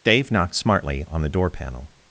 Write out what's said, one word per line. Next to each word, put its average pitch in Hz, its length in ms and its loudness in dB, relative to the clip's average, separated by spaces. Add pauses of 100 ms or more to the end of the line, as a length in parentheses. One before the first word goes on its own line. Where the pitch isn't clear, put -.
Dave 120 280 4
knocked 92 240 0
smartly 71 560 0
on 80 100 -2
the 76 80 0
door 92 220 0
panel. 65 400 -10 (200)